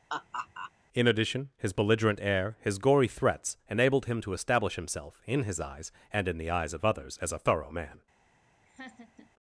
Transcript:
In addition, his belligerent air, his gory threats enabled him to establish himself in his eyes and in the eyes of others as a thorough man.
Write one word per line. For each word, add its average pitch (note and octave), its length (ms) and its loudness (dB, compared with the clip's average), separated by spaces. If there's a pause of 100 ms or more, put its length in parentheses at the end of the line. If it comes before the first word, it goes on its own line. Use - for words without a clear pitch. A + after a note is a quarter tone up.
(920)
In A#2+ 140 4
addition, A#2 500 2
his G#2 140 -4
belligerent G#2+ 500 2
air, G2 380 0
his G2+ 180 -2
gory C3+ 300 6
threats - 480 -2 (140)
enabled B2+ 380 2
him A#2 140 -2
to F#2+ 120 -4
establish A2 420 0
himself D#2+ 500 -8
in F#2+ 180 0
his G2 160 -4
eyes C#2+ 320 -10 (200)
and G2 160 0
in E2 100 -2
the D#2+ 120 -4
eyes E2 240 -2
of D#2+ 100 -6
others C#2+ 380 0
as F2 120 -4
a D#2 60 -6
thorough D#2 340 0
man. D#2+ 300 -8 (1500)